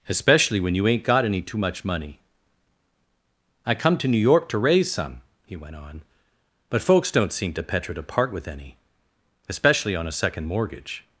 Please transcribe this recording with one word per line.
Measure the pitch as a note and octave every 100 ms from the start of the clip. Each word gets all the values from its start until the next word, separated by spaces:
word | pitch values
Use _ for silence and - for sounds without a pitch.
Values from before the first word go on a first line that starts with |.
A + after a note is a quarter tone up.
| -
"Especially | F#2+ - D#3 - G#2
when | F2+
you | F2+ G#2
ain't | A#2
got | - B2
any | A2+ F#2+
too | - G#2+
much | F#2+ -
money. | F#2+ E2+ D2+ - _ _ _ _ _ _ _ _ _ _ _ _ _ _
I | -
come | A2 D#3+ E3+
to | C3
New | A2+
York | A2+ E3 E3+
to | A2
raise | B2+ F3+ F3+
some," | - D2 B1+ _ _
he | _
went | F2+ D2+
on, | D#2 D2 D#2 - _ _ _ _ _ _
"but | A#2+
folks | - F#3 F3+
don't | C3 G2
seem | - F#2
to | E2
petra | D#2 F#2 -
to | D#2
part | D#2 - B2+
with | F#2+ D2
any | C#2+ C2+ _ _ _ _ _ _ _ -
especially | - C#3+ D3+ A2
on | F2+ E2
a |
second | - F#2+ -
mortgage." | D#2+ G2 G#2 C#2 - - _ _